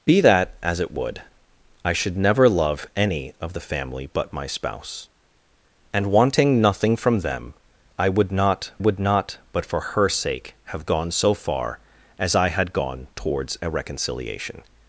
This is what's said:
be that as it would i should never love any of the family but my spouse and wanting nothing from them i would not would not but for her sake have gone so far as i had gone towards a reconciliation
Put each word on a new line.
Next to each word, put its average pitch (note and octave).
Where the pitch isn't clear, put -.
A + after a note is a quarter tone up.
be E3+
that G2+
as F2
it E2+
would B1+
i F2
should F2+
never G#2+
love D2+
any F2
of F2+
the F2
family C2+
but -
my C#2+
spouse -
and G2+
wanting C3
nothing G#2+
from A#2
them B1+
i F#2+
would F#2+
not G2
would G2
not G2+
but F2
for D#2+
her G2+
sake -
have D#2+
gone E2+
so G#2+
far B1+
as F#2
i F#2
had F2+
gone C2
towards C#2
a E2
reconciliation B1+